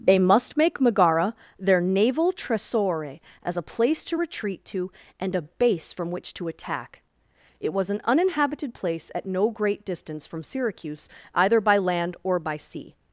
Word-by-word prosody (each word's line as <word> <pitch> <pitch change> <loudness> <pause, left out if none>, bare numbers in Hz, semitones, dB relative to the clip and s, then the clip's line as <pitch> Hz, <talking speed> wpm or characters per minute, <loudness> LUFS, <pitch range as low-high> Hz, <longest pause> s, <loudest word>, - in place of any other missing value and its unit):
They 190 - +7
must 195 +10 +5
make 315 -1 +3
Megara 190 -4 +4 0.2
their 190 -1 +5
naval 220 - +3
tresore 190 - -1 0.2
as 175 - -1
a 175 - -2
place 235 - +1
to 335 - -2
retreat 220 - -4
to 185 -1 -4 0.3
and 190 0 -3
a 180 - +1
base 180 +3 +1
from 175 -2 -5
which 180 +1 -6
to 175 - -6
attack: 165 - -7 0.6
it - - -3
was 195 -1 0
an 205 +1 -1
uninhabited 295 -2 +2
place 165 -3 -4
at - - -5
no 195 +4 +1
great 210 -2 -1
distance 155 -5 -6
from 165 - -9
Syracuse 175 - -4 0.3
either 195 +6 +6
by 205 -1 +5
land 175 -2 -1
or 185 -1 +1
by 155 -2 -4
sea. 150 - -7
190 Hz, 170 wpm, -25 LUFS, 175-230 Hz, 0.6 s, They